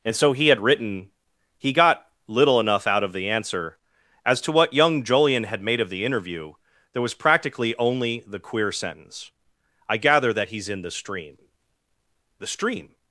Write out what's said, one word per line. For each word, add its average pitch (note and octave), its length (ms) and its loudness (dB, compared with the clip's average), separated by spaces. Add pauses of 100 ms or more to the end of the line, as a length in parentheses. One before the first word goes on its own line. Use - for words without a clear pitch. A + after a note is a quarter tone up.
And A2+ 120 -2
so D3 180 4
he D3 140 0
had C3+ 120 6
written. G#2 500 -2 (480)
He - 160 -4
got E3 320 4 (220)
little B2+ 320 4
enough G#2+ 280 0
out G2+ 160 0
of F#2+ 100 -6
the F#2+ 160 -6
answer. G2+ 480 -6 (480)
As B2 160 2
to - 100 -4
what D#3+ 220 4
young D3+ 300 4
Jolyon B2+ 420 2
had G#2 160 -8
made A#2 180 -2
of G#2 100 -2
the F#2+ 160 -6
interview, F2 480 -6 (400)
there B2+ 80 -4
was A#2+ 120 -4
practically D3 640 0
only A#2+ 500 -2
the G2 120 -12
queer G#2+ 320 -4
sentence: - 600 -12 (580)
"I A2 80 0
gather C3 360 4
that G#2 160 -2
he's G2+ 200 -10
in G2 120 -6
the F2 100 -10
stream." E2+ 460 -12 (1040)
The G#2 80 -12
stream! G3 440 -6 (180)